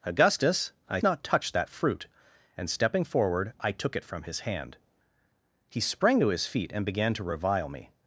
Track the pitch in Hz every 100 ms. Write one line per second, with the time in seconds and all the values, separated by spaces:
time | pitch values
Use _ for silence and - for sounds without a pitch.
0 | - 87 180 - 139 185 - _ _ -
1 | 190 160 - 170 - 90 - - 151 87
2 | - _ _ _ _ - 90 - 113 190
3 | 170 135 98 90 98 - 107 101 139 90
4 | - 85 82 80 - 90 65 - _ _
5 | _ _ _ _ _ _ _ 117 - -
6 | 208 262 120 87 - 127 90 104 101 98
7 | 113 110 87 80 92 98 73 69 58 _